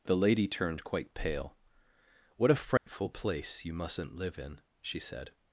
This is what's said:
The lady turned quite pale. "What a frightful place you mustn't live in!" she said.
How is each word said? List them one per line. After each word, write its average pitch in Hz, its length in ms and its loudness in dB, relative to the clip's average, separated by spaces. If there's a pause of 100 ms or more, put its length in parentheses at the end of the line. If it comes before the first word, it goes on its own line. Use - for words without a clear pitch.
The 92 120 4
lady 104 300 4
turned 82 360 -4
quite - 300 -4
pale. 71 420 -4 (800)
"What 120 140 6
a 147 40 10
frightful - 540 0
place - 560 -4
you 82 80 -4
mustn't 85 420 -4
live 87 240 -6
in!" 73 220 -10 (200)
she - 180 -6
said. - 320 -10 (220)